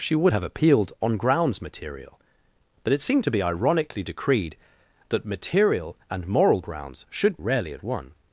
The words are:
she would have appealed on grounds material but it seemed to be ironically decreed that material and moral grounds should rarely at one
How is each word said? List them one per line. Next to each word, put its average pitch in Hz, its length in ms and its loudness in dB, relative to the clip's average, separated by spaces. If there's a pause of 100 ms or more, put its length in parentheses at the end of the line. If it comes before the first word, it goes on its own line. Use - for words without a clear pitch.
she - 140 -2
would 156 180 4
have 104 120 0
appealed 113 580 2
on 113 160 0
grounds 131 440 0
material 69 600 -12 (640)
but 120 80 2
it 143 80 0
seemed 262 240 2
to 123 60 2
be 104 100 2
ironically 107 600 0
decreed 87 540 -2 (540)
that - 160 -2
material 104 720 -2 (120)
and 92 160 -6
moral 113 360 4
grounds 71 480 -12
should 196 280 0
rarely 92 380 -2
at 67 100 -14
one 92 300 -6 (180)